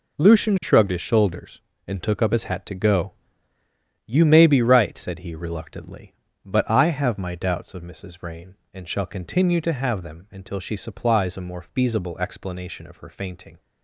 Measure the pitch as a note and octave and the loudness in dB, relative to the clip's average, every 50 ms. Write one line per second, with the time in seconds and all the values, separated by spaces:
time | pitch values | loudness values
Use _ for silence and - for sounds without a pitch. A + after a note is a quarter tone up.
0 | _ _ _ - D3+ G3+ A#3 G#3 - A3 G3+ F#3 - - C#3 A#2+ G#2 F#2 F#2 E2+ | _ _ _ 4 8 8 8 8 6 0 0 -2 2 4 4 4 4 4 -2 -4
1 | - - A#2 A2 G#2 F#2+ E2+ E2 E2 - - - _ _ _ _ _ - G2 F#2 | -2 2 4 4 4 2 0 -6 -12 -16 -20 -20 _ _ _ _ _ -8 -8 -4
2 | - G#2+ G#2 - A2+ A2 A#2+ A2+ - - F#2 F2+ _ - G2 F#2 G2+ G#2+ G2+ F2+ | -2 -2 0 0 2 0 0 -2 -2 -4 -6 -6 _ -8 -6 0 2 2 2 2
3 | E2 F#2+ _ _ _ _ _ _ _ _ _ _ _ _ _ _ _ _ _ _ | 0 -2 _ _ _ _ _ _ _ _ _ _ _ _ _ _ _ _ _ _
4 | _ - A2+ D3+ E3 D#3 D3+ D#3+ E3 D#3 D3 B2+ A#2 A#2 B2+ B2 G#2+ - - - | _ -2 2 2 4 6 8 8 8 8 6 4 6 6 6 4 4 2 -4 -10
5 | - - F2 F2+ E2+ E2+ E2 D#2+ E2+ E2 E2+ D#2+ D#2+ - - F2+ E2+ F2 F2+ E2+ | -8 -8 -8 -6 -8 -10 -8 -6 -6 -6 -6 -6 -8 -10 -12 -14 -12 -12 -14 -16
6 | E2 - _ _ _ _ _ _ _ G2 G2 G#2+ - - A2 A#2+ D3 E3+ D#3 C3 | -16 -20 _ _ _ _ _ _ _ 0 0 0 2 4 2 4 4 2 0 -2
7 | C#3+ B2+ A2 G2 F#2 F2+ F2+ F2 - F#2 F2+ F#2 - - - F2+ E2 E2+ E2+ - | -2 -2 -2 -4 -6 -6 -6 -4 -2 -2 -2 -4 -6 -12 -12 -12 -12 -12 -14 -14
8 | - F2+ E2+ - - E2+ E2 E2 E2+ F#2 G2+ _ _ _ - F#2+ F2+ - - G#2 | -14 -16 -14 -12 -10 -10 -10 -12 -14 -18 -20 _ _ _ -14 -14 -10 -6 -4 -4
9 | F#2+ - - F#2+ F2 - - F3 F#3 F3+ F3 E3+ - E3+ D3+ A#2+ C3+ B2+ A2+ F#2+ | -4 -4 -6 -8 -8 -2 0 2 2 2 2 0 0 -2 -4 -2 -2 -2 -2 -4
10 | E2+ D#2+ D#2 E2+ F#2+ _ - G2 F#2 - G2 G2 - - G#2+ G2+ - A#2 - - | -6 -10 -14 -14 -18 _ -16 -16 -10 -8 -8 -8 -4 -6 -6 -6 -6 -10 -10 -4
11 | - A#2+ A2+ G#2 F#2+ F#2 - F#2+ F2+ F2+ F2+ F2 - _ _ B2+ B2+ B2 A2 G#2 | 0 2 2 2 2 0 -4 -6 -8 -8 -8 -10 -12 _ _ -2 0 0 0 -2
12 | F2 F2 E2+ - F2+ - - - - F#2+ F2+ F2+ F2+ F2+ - - E2 D#2+ E2+ _ | -2 -4 -4 -4 -6 -6 -6 -10 -8 -8 -6 -6 -8 -10 -10 -12 -14 -16 -16 _
13 | - - _ - G2 F#2 F2 - - F#2+ F2+ E2+ _ _ _ _ | -18 -18 _ -8 -8 -8 -8 -12 -16 -20 -20 -20 _ _ _ _